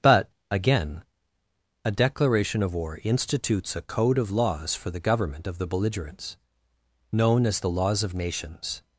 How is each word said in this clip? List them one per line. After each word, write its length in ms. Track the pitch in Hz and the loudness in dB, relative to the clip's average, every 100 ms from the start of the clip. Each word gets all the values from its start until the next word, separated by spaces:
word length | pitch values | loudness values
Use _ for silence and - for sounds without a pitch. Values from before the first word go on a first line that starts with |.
But, 300 | 139 110 - _ _ | 8 6 4 _ _
again, 540 | 98 101 131 76 78 - _ _ _ _ _ _ _ | 0 2 2 0 -8 -14 _ _ _ _ _ _ _
a 60 | 113 | -4
declaration 720 | 104 127 - 143 110 101 110 | 0 0 2 2 4 2 0
of 100 | 98 | 0
war 260 | 85 80 78 | -2 -6 -6
institutes 720 | 107 127 - 147 - 104 - | -2 0 0 -2 0 0 0
a 60 | - | -6
code 360 | - - 120 131 | -6 0 2 2
of 140 | 104 | 0
laws 420 | 104 117 76 78 | 0 0 -2 -4
for 160 | - - | -4 -6
the 100 | 87 | -4
government 480 | 107 117 90 73 95 | 0 0 0 -4 -8
of 120 | 87 | -6
the 80 | 87 | -4
belligerents, 720 | 92 107 101 76 90 - - _ _ _ _ _ _ _ | 0 -2 -4 -10 -12 -16 -16 _ _ _ _ _ _ _
known 340 | 110 113 120 117 | 2 4 4 2
as 140 | 98 | 0
the 100 | 90 | -2
laws 320 | 90 95 104 | 0 0 0
of 120 | 104 | -2
nations. 680 | 90 87 - 76 80 - - _ | -4 -6 -6 -10 -12 -12 -12 _